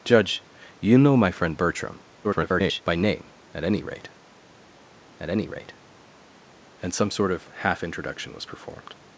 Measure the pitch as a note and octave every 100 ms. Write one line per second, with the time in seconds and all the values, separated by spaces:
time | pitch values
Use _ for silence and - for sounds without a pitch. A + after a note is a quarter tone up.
0 | - A#2 G2 - - - - - G2 B2+
1 | C#3+ C3+ F#2+ - F2 D2+ E2+ - - -
2 | - - G#2 F#2+ E2 F#2 F#2+ - - E2+
3 | G#2 - - - - E2 D#2+ G2 D2 -
4 | - - - - - - - - - -
5 | - - D#2 G#2 - - - - - -
6 | - - - - - - - - F2+ -
7 | G#2 - G2 F2 - - G2 E2+ E2+ -
8 | C2+ - - - - - - - - -
9 | -